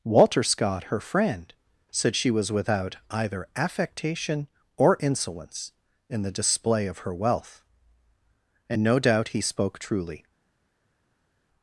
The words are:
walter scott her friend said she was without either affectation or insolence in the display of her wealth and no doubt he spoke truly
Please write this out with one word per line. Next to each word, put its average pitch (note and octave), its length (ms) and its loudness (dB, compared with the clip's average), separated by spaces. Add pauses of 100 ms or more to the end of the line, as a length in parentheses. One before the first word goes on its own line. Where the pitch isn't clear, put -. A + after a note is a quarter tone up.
walter C3 380 6
scott G2 440 -2
her A2 140 -4
friend C#3 540 -2 (380)
said - 240 0
she - 160 2
was G#2+ 200 0
without G2+ 460 -2 (140)
either G2+ 440 -4
affectation D#3 920 -4 (280)
or E3 240 6
insolence F#2 760 -6 (360)
in A2 140 -4
the G2 80 -4
display G#2+ 560 0
of F2 120 -8
her F#2 140 -8
wealth G2 480 -4 (1040)
and A2 140 0
no A2+ 160 4
doubt A2+ 300 4
he G#2+ 140 -4
spoke - 360 -2
truly E2+ 480 -4 (1400)